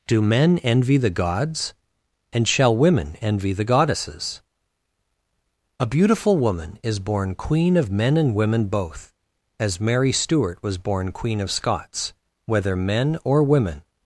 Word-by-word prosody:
Do 115 -2 +3
men 135 +12 +4
envy 130 +2 +3
the 120 -5 +1
gods? 95 - -3 0.6
And 115 -1 +1
shall 120 +3 +4
women 120 - +2
envy 100 -3 -2
the 105 +3 -3
goddesses? 125 +4 0 1.4
A - - +1
beautiful 200 - +3
woman 100 - -3
is 110 -3 -3
born 100 -1 -3
Queen 165 - +1
of 155 - +1
men 115 +9 +1
and 145 -9 +2
women 110 +1 +1
both, 95 -8 -6 0.5
as 105 -3 -2
Mary 125 +4 +2
Stuart 130 - 0
was 100 -3 -4
born 95 0 -4
Queen 110 +1 -4
of 95 - -4
Scots, - - -3 0.3
whether 100 -4 -1
men 110 - -1
or 140 +4 +3
women. 120 - +1
110 Hz, 145 wpm, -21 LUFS, 100-135 Hz, 1.4 s, men